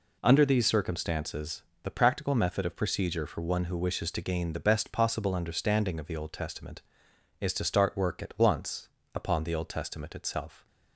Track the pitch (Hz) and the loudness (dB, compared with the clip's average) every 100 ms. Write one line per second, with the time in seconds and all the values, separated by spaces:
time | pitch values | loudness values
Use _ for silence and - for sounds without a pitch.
0 | _ _ 110 139 139 131 110 107 95 85 | _ _ 6 6 6 4 4 2 0 -4
1 | - 80 76 76 76 - _ _ - - | -2 -2 -2 -6 -6 -10 _ _ -10 4
2 | 123 135 - 139 90 - 90 - 104 - | 4 4 -2 2 2 0 -4 -2 -4 0
3 | 90 80 76 - 85 90 85 87 90 - | -2 -2 -6 -4 0 0 0 0 -2 -2
4 | 85 - 87 90 85 80 104 110 - - | -6 -4 -2 0 0 2 2 2 0 0
5 | 113 - 101 92 82 - 107 107 95 80 | 0 2 -2 -2 -2 -2 0 2 0 -4
6 | 78 80 78 - 80 - 76 80 _ _ | -4 -6 -6 -6 -8 -8 -12 -12 _ _
7 | _ _ _ _ 95 - 98 107 98 - | _ _ _ _ -4 -2 0 4 4 2
8 | 92 - - - 113 76 - - - _ | -2 -2 -10 4 4 4 -4 -12 -14 _
9 | _ - - 82 80 82 80 - 78 - | _ -8 0 0 0 -2 -2 -6 -6 -8
10 | 73 87 - 78 76 - _ _ _ | -10 -8 -6 -6 -8 -16 _ _ _